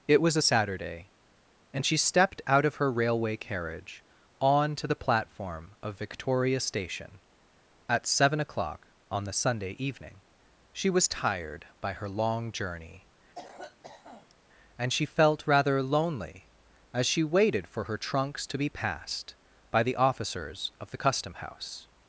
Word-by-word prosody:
It 150 - +7
was 165 -1 +4
a 155 - +3
Saturday, 100 - +1 0.6
and 135 0 -3
she 155 0 +4
stepped 185 +5 +5
out 135 +1 +6
of 150 -2 +1
her 140 -1 +1
railway 115 -2 0
carriage 85 -7 -8 0.3
on 145 +2 +4
to 150 - -4
the 150 0 -2
platform 95 -5 -2
of 105 -2 -8
Victoria 130 +4 -1
Station 105 -8 -5 0.7
at - - +1
seven 140 +2 +5
o'clock 150 - -5 0.2
on 100 0 -3
the 100 -1 -8
Sunday 110 -6 0
evening. 120 -5 -8 0.5
She 195 - 0
was 185 0 +6
tired 85 -7 -3 0.2
by - - -4
her 100 -1 -8
long 115 +2 -2
journey, 85 -6 -8 1.7
and 125 +1 -2
she 155 - +2
felt 155 0 +3
rather 140 -2 +4
lonely 145 - -2 0.4
as 125 0 +1
she 160 - +3
waited 190 +7 +3
for 110 -3 -6
her 110 -1 -5
trunks 135 +4 -2
to 140 - -5
be 145 +1 0
passed - - -5 0.3
by 115 +1 +4
the 130 0 -1
officers 130 0 -1
of - - -13
the - - -10
custom - - 0
house. - - -11
125 Hz, 145 wpm, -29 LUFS, 105-145 Hz, 1.7 s, It